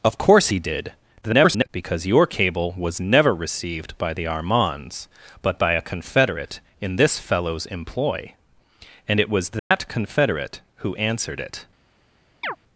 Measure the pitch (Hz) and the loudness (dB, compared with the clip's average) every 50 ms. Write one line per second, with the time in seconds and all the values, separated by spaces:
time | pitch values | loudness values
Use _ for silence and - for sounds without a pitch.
0 | - 113 - - - - 202 208 - - 104 87 80 82 78 71 76 - - _ | 0 0 -2 2 6 6 6 6 6 2 -2 -2 -2 -4 -6 -6 -6 -10 -16 _
1 | _ _ _ - - 110 110 131 160 180 - 107 - - - 92 - - 90 82 | _ _ _ -10 -4 4 6 6 6 6 4 2 -2 -2 -4 -10 -4 -4 -4 -4
2 | 85 92 104 147 175 - - - 98 92 85 90 85 87 87 92 87 85 85 - | 0 2 4 4 4 4 2 0 0 0 0 -2 -2 -2 -4 -4 -4 -4 -4 -4
3 | 90 95 120 143 156 139 101 82 82 78 - - - 87 85 80 80 - - _ | 0 4 4 6 6 4 2 0 -4 -6 -6 -8 -8 -8 -8 -8 -10 -12 -8 _
4 | 87 82 80 80 85 82 80 80 82 90 110 120 107 85 71 73 73 - - - | -6 -4 -4 -4 -4 -4 -4 -4 -2 2 2 2 2 2 -2 -6 -12 -14 -14 -16
5 | - _ _ - - - - - - 92 90 _ 92 85 85 82 - - - 87 | -16 _ _ -20 -20 -20 -20 -4 -2 -2 0 _ 0 2 2 0 -2 -6 -8 -8
6 | - - - 135 131 113 85 76 69 - - - _ _ _ _ 104 95 95 95 | -8 0 2 2 2 2 0 -8 -10 -10 -12 -16 _ _ _ _ -6 -4 2 2
7 | 139 151 - - - - 98 90 87 85 82 80 - - 101 87 82 - - 123 | 2 2 2 -4 -2 0 0 0 0 -2 -4 -4 -6 -8 -8 -10 -10 -8 -6 -4
8 | 143 143 95 - - - _ _ _ _ _ _ _ _ _ _ - - - - | -4 -4 -4 -6 -10 -14 _ _ _ _ _ _ _ _ _ _ -20 -20 -20 -14
9 | _ - 104 104 101 104 107 95 87 - - 110 _ _ - - - - - 120 | _ 0 2 2 2 2 2 0 0 -2 -8 -10 _ _ -2 -2 -2 -6 -4 -4
10 | 104 - - - 147 120 85 73 67 - - - _ _ _ _ - 104 - - | -4 -2 2 2 2 2 2 -4 -6 -8 -10 -18 _ _ _ _ -8 -6 -4 -2
11 | 107 110 113 117 - - 71 69 - - - - - _ _ _ _ _ _ _ | -2 -2 -2 -4 -6 -8 -6 -8 -10 -10 -12 -16 -18 _ _ _ _ _ _ _
12 | _ _ _ _ _ _ _ _ - 254 - _ _ _ _ | _ _ _ _ _ _ _ _ -10 -10 -10 _ _ _ _